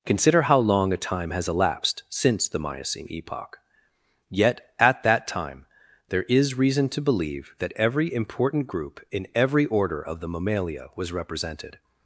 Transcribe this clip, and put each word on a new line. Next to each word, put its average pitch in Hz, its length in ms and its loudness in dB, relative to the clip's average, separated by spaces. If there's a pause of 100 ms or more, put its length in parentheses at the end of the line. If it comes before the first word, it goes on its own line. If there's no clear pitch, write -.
Consider 156 380 4
how 139 140 6
long 98 340 4
a 90 60 0
time 87 340 -6
has 87 160 -2
elapsed 85 600 0
since - 380 2
the - 120 -6
Miocene 69 500 -6
epoch. - 480 -10 (720)
Yet, 107 320 2 (180)
at 127 240 6
that 113 240 4
time 69 380 -8 (440)
there 92 140 -2
is 131 340 2
reason 135 320 2
to 151 120 -4
believe 82 580 -2
that 87 180 -4
every 139 360 0
important 127 540 -2
group 78 320 -8 (120)
in 95 220 -6
every 135 340 2
order 92 340 0
of 80 180 -8
the 85 80 -8
Mammalia 85 680 -4
was 87 180 -6
represented. 80 640 -8 (260)